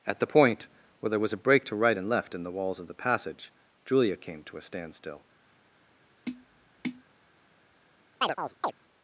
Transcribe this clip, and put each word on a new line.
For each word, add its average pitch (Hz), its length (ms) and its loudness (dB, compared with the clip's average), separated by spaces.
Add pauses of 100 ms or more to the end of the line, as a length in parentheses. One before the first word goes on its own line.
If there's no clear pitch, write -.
At - 140 -4
the - 80 0
point 131 440 6 (320)
where 107 100 -2
there 107 80 2
was 107 140 0
a 107 40 -2
break 131 300 4
to - 100 -6
right 107 240 2
and 95 120 -6
left 110 260 -2
in 87 80 -8
the 87 80 -8
walls 95 280 -4
of 87 80 -12
the 87 80 -16
passage, - 580 -4 (320)
Julia 117 320 2
came 80 280 -14
to - 120 -16
a 80 40 -12
standstill. 78 640 -12 (3750)